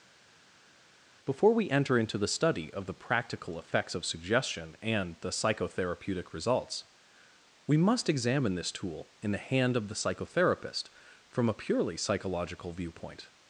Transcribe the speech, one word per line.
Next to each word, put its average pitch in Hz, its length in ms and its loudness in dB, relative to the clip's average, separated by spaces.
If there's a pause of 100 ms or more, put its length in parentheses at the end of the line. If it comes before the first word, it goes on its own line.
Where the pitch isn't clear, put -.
(1200)
Before 202 300 6
we 220 160 4
enter 135 300 6
into 110 180 0
the 98 80 4
study 104 480 0
of 98 120 -6
the 92 80 -6
practical - 640 -2
effects - 380 -2
of 87 100 -4
suggestion 85 800 -2
and 98 380 -2
the 92 80 -6
psychotherapeutic 90 1040 -2
results, - 540 -2 (800)
we 151 100 4
must 208 320 4
examine 120 460 2
this 82 160 -4
tool - 500 -8
in 107 80 0
the 101 80 0
hand 127 380 2
of 110 100 0
the 104 80 -8
psychotherapist - 960 -2 (400)
from 120 180 2
a 107 60 2
purely 143 460 0
psychological 87 760 -2
viewpoint. 82 580 -8 (200)